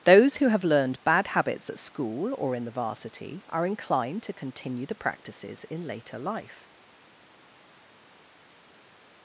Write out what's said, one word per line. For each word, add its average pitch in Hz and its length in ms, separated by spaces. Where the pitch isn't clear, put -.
Those 208 340
who 277 100
have 214 160
learned 143 400
bad 170 240
habits - 420
at 156 100
school 143 600
or 131 180
in 120 80
the 117 80
'Varsity 113 800
are 170 180
inclined 160 560
to 196 100
continue 127 540
the - 160
practices - 680
in 160 160
later 117 320
life. 180 480